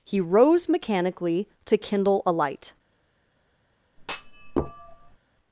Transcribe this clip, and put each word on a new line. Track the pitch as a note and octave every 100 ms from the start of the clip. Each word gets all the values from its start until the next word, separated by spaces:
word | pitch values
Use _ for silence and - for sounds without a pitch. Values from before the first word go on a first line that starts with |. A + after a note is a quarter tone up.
He | - G3
rose | E3 G3 C#4+ E4+ -
mechanically | D#4 - G3 F3+ - F3 E3+ G#3 _
to | - -
kindle | - G3+ G3 G3
a | -
light. | E3+ C#3+ - - _ _ _ _ _ _ _ _ _ _ _ _ - - - - C6+ C6+ - D#5 D#5 D#5 D5+ D5+ - _ _ _